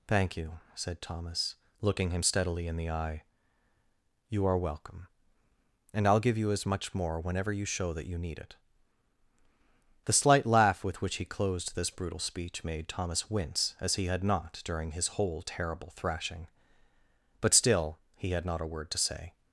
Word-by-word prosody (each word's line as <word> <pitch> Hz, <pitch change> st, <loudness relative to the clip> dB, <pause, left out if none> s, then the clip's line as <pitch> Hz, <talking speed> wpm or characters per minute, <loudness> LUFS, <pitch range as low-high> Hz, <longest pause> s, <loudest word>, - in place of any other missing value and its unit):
"Thank 95 Hz, -4 st, +2 dB
you," 80 Hz, 0 st, -9 dB, 0.2 s
said 90 Hz, -2 st, -6 dB
Thomas, 85 Hz, 0 st, -3 dB, 0.3 s
looking 95 Hz, -3 st, +1 dB
him 90 Hz, -1 st, -2 dB
steadily 85 Hz, -2 st, +2 dB
in 80 Hz, -1 st, -5 dB
the 85 Hz, 0 st, -4 dB
eye. 80 Hz, -1 st, -5 dB, 1.0 s
"You 100 Hz, -2 st, 0 dB
are 95 Hz, -1 st, +4 dB
welcome. 90 Hz, +2 st, -7 dB, 0.8 s
And 105 Hz, -1 st, +2 dB
I'll 100 Hz, +2 st, +7 dB
give 120 Hz, 0 st, +2 dB
you 105 Hz, -1 st, +1 dB
as 100 Hz, -1 st, -2 dB
much 100 Hz, 0 st, -2 dB
more 80 Hz, -3 st, -2 dB
whenever 95 Hz, +4 st, -2 dB
you 100 Hz, 0 st, -4 dB
show 90 Hz, -3 st, -2 dB
that 80 Hz, 0 st, -8 dB
you 90 Hz, -2 st, -7 dB
need 85 Hz, -3 st, -7 dB
it." -, -, -15 dB, 1.5 s
The -, -, -1 dB
slight 140 Hz, -4 st, +8 dB
laugh 115 Hz, -1 st, +6 dB
with -, -, -5 dB
which -, -, -1 dB
he -, -, -5 dB
closed 95 Hz, -4 st, -3 dB
this 90 Hz, +1 st, -1 dB
brutal 85 Hz, -3 st, -8 dB
speech 85 Hz, -3 st, -5 dB
made 80 Hz, 0 st, -6 dB
Thomas 85 Hz, -2 st, -2 dB
wince 105 Hz, -, 0 dB
as -, -, +2 dB
he 95 Hz, -, -2 dB
had 90 Hz, +1 st, -2 dB
not 95 Hz, -3 st, -1 dB
during 80 Hz, -2 st, -5 dB
his 90 Hz, +3 st, -1 dB
whole 90 Hz, -5 st, -1 dB
terrible 85 Hz, -3 st, -6 dB
thrashing, 85 Hz, +2 st, -5 dB, 0.9 s
but -, -, +5 dB
still 80 Hz, -1 st, +7 dB, 0.2 s
he 95 Hz, -, -5 dB
had 90 Hz, 0 st, -2 dB
not 85 Hz, -1 st, -3 dB
a 80 Hz, -, -4 dB
word 80 Hz, -1 st, -9 dB
to -, -, -2 dB
say. 85 Hz, +1 st, 0 dB
90 Hz, 180 wpm, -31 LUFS, 80-95 Hz, 1.5 s, slight